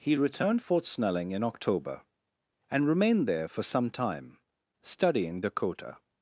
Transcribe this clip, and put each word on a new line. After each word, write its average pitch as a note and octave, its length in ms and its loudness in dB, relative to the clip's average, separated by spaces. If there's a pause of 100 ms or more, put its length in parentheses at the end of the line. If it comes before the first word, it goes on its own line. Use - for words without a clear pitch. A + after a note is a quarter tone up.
He D3+ 120 4
returned E3+ 480 2
Fort F3 240 0
Snelling F#2 460 0
in G2+ 120 -2
October, D#2+ 600 -2 (680)
and C#3+ 180 2
remained F#3+ 400 4
there E2 220 -2
for - 120 -6
some A#2+ 280 0
time, D#2+ 480 -6 (440)
studying F#2 600 0
Dakota. F#2+ 560 -4 (260)